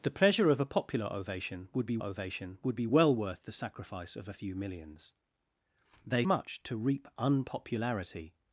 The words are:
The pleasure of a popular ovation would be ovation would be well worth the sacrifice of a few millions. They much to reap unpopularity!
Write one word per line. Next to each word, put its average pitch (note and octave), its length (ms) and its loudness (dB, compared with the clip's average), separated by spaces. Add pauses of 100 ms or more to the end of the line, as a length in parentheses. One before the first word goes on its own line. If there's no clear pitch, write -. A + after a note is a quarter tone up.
The - 80 2
pleasure G3 380 6
of C3 100 4
a C#3 60 2
popular - 480 -2
ovation F#2 600 -6
would B2+ 120 0
be A#2 180 -2
ovation F#2+ 600 -8
would B2+ 120 0
be A#2 120 -2
well D3 280 6
worth G2+ 300 -2
the G#2+ 80 -12
sacrifice G2+ 640 -10
of G2 120 -10
a G2+ 60 -12
few G2 220 -8
millions. E2+ 580 -10 (920)
They A#2+ 200 2
much - 420 0
to B2 120 -6
reap C3 320 0 (100)
unpopularity! A#2 1160 -2 (180)